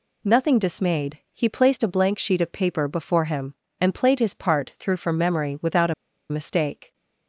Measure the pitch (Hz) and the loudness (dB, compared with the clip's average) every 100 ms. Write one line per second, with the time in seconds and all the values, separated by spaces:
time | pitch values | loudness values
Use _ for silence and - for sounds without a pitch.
0 | _ _ 202 240 294 240 185 - 185 160 | _ _ 2 2 4 2 2 -2 0 0
1 | 143 - _ - 226 - 262 262 202 185 | -4 -8 _ -4 -4 4 2 4 -2 0
2 | 190 202 - 180 170 - 185 165 147 165 | 0 0 -2 0 0 -2 -2 0 -2 -4
3 | - 170 156 147 135 - _ _ 185 - | -2 -2 0 -4 -6 -14 _ _ -2 2
4 | 254 269 226 - - 151 135 _ - 185 | 2 2 0 -2 0 0 -2 _ -4 -2
5 | 175 160 175 170 147 143 165 175 170 160 | -2 0 0 0 -4 -4 -2 0 0 -2
6 | _ _ _ 151 - 180 147 - - _ | _ _ _ -6 -2 -2 -2 -6 -20 _
7 | _ _ | _ _